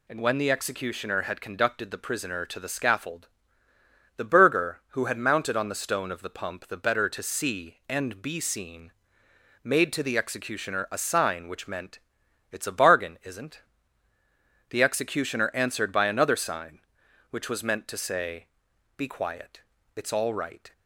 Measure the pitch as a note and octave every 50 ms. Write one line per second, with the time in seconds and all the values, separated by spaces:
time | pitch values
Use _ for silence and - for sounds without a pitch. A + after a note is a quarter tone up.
0 | _ - A2+ A2+ A2+ A#2+ C3 C#3 C#3+ C#3 C3+ C3 - - B2+ - C3 A#2+ G#2+ -
1 | - G#2+ G2 F#2+ F#2+ G#2 G#2 - - A2 G2+ F#2+ A#2 A#2+ - - A#2 G2 G2+ F#2+
2 | - - B2 G#2+ - F2+ F2+ F2 F2 - - G2+ F2+ F2+ - - - B2 A2+ G#2
3 | - F2+ E2+ F2 - _ _ _ _ _ _ _ _ _ _ _ _ _ _ _
4 | _ _ _ - A#2 G#2+ D#3+ F3+ F#3+ F3 A#2+ F#2+ F2 F2 - - _ _ - C3
5 | B2+ B2 B2 A2+ A#2+ C3 C#3+ D#3 C#3+ - A2+ A2 G#2+ G#2 G2 - - - A2 G2
6 | F#2+ F#2 F2+ E2+ - F2+ _ - - F2+ F2+ F2+ - - A2+ F2+ - A#2 A2+ A2
7 | G#2 F#2+ - - G2+ - - - - C#3 A2 F#2+ E2 D#2+ - _ _ - C3 C#3+
8 | C#3 B2 G#2 F#2+ G2 C#3 E3 E3 - - - A2+ F#2 E2 E2+ E2 E2 E2 _ _
9 | _ _ _ _ _ _ _ _ _ _ _ _ _ A#2 C3 D#3 E3+ D#3 - D#3
10 | C#3+ C3+ A#2+ A2+ - - - G#2+ - - A2 G2 - G2+ F#2+ F#2+ F#2+ - G2 G2+
11 | - - - E3+ D3+ A2 F2+ E2+ E2+ F2 F2+ - - - G2 F2+ F2+ F#2 - -
12 | _ _ _ _ _ _ _ _ _ _ - F#2+ - G2+ F#2 F2+ C3+ D#3+ F3 B2
13 | G2+ E2 E2+ - - F#2+ F2+ G2 C3 D#3+ - - _ _ _ _ _ _ _ _
14 | _ _ _ _ _ _ _ _ _ _ _ _ _ _ - A#2+ B2+ - - -
15 | C3 - - D3 C3 - - A#2 A2 - - B2+ B2+ B2 - - A2 G2+ F#2+ G#2
16 | G2+ G#2 G#2 A#2+ D3+ D3 B2 - - - E2 D#2+ E2 D#2+ D#2 - _ _ _ _
17 | _ _ _ _ _ _ - - - - B2 G2+ A#2 A2+ G#2+ G#2+ - - - G#2
18 | - - F#2+ F2+ F2 E2+ E2+ E2+ - _ _ _ _ _ _ _ _ _ _ -
19 | C#3 B2 - - G2 E2+ E2+ F2 - - - - _ _ _ _ _ _ _ A2
20 | - - A2 G#2+ A2 A#2 A2 G2 E2+ E2+ - - _ - _ _ _